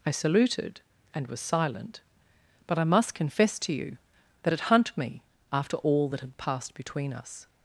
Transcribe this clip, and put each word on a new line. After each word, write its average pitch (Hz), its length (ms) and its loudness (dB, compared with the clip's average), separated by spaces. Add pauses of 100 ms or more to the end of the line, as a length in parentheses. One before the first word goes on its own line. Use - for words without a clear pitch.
I 151 60 0
saluted - 680 0 (320)
and 135 140 -6
was 120 120 -8
silent, 165 640 -2 (680)
but 170 100 0
I 165 60 0
must 185 300 4
confess 196 460 2
to - 140 -4
you - 240 -6 (460)
that 165 100 2
it 160 100 -2
hunt 233 360 4
me 117 260 -6 (280)
after 135 260 -2
all 147 320 2
that 135 120 -6
had 131 180 -12
passed - 360 -6
between 139 400 -6
us. - 340 -14 (160)